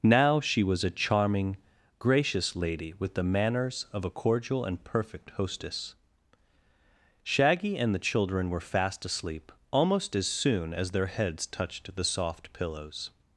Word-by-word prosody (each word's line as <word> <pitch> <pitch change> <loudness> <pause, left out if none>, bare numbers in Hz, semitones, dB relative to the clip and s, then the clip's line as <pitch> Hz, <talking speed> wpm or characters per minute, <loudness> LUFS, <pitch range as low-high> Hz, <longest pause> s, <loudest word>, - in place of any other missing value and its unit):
Now 140 +7 +8
she 130 -6 +3
was 95 -3 +1
a 95 - +2
charming, 100 +1 +2 0.4
gracious 130 -7 +3
lady 80 -2 -4
with 95 +1 -5
the 90 - -1
manners 125 +7 +1
of 105 -2 -4
a 90 - -2
cordial 120 +6 0
and 90 -1 -5
perfect 110 -1 -4
hostess. 95 -1 -5 1.3
Shaggy 180 +8 +4
and 120 - +1
the 95 -1 -4
children 95 -4 +1
were 90 -1 -3
fast 95 +1 -1
asleep 85 -3 -5 0.2
almost 200 +3 +3
as 95 -1 +1
soon 95 - +1
as 90 +1 -3
their 95 -1 +1
heads 95 -4 -2
touched 95 - -7
the 90 - -3
soft 85 -2 -1
pillows. 75 -3 -7
95 Hz, 150 wpm, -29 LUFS, 90-120 Hz, 1.3 s, Now